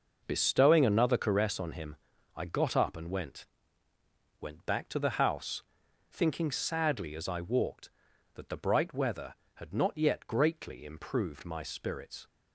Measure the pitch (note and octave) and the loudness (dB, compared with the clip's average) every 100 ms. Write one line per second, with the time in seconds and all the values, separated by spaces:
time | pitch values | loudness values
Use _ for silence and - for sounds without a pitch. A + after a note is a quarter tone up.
0 | _ _ - D2+ - - C#3 E3 B2 G#2 | _ _ -4 -2 0 6 8 8 6 6
1 | A#2+ B2 - G2 G#2+ - E2+ D#2+ D#2 D2+ | 4 2 2 2 2 -2 -6 -6 -8 -10
2 | _ _ _ - F2 B2+ D#3+ C#3 F#2+ E2 | _ _ _ -8 -4 -2 0 2 0 -2
3 | E2 F#2 D2+ - - _ _ _ _ _ | -4 -4 -6 -10 -20 _ _ _ _ _
4 | _ _ _ _ D2+ D#2 - G#2+ - D3 | _ _ _ _ -12 -8 -2 -2 -2 -2
5 | C3+ - C3 C#2+ - - _ _ _ _ | -2 2 2 0 -6 -10 _ _ _ _
6 | _ - D#3+ D3 D#3+ - - E3 D#3+ A#2+ | _ 0 0 2 -2 -2 -4 0 0 0
7 | E2 D2+ E2 F2 F2 B2 F#2 - - _ | -4 -6 -4 -4 0 2 2 -4 -20 _
8 | _ _ _ - - F2 G2 A#2 F3 C3 | _ _ _ -16 -8 -4 2 2 2 -2
9 | C3 E2+ C#2 - _ - D2+ G2 F#3 D#3 | -2 -4 -10 -14 _ -16 -6 0 0 2
10 | D3+ F#2+ - A2+ D#3 D#3+ - B1+ D2 D#2 | 2 2 -2 2 2 0 -12 -10 -10 -12
11 | - B2+ F2+ D2 E2+ D#2+ D#2 - - D2 | -2 -2 -2 -4 -8 -6 -8 -6 -6 -6
12 | C#2 - - _ _ | -10 -16 -18 _ _